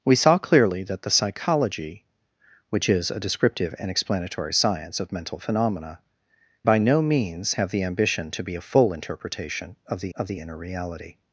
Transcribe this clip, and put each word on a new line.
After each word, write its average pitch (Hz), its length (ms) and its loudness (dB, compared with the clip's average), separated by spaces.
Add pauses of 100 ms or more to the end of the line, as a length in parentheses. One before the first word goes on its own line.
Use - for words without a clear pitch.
We 131 120 6
saw 160 240 6
clearly 98 440 4
that 95 200 -6
the 107 80 -4
psychology 101 920 -2 (680)
which 101 160 0
is 90 240 2
a 101 80 -6
descriptive 101 580 0
and 95 140 -6
explanatory 87 640 -4
science 85 480 -2
of 92 100 -8
mental 87 260 -8
phenomena 98 640 -4 (640)
by 110 160 6
no 127 240 4
means 110 520 0
have 95 180 -2
the 101 100 0
ambition 90 480 0
to 92 140 -8
be 90 100 -6
a 85 80 -6
full 120 300 4
interpretation 80 840 -8 (120)
of 98 140 -6
the 95 140 -6
of 98 140 -6
the 95 120 -8
inner 80 180 -10
reality. 85 640 -8 (140)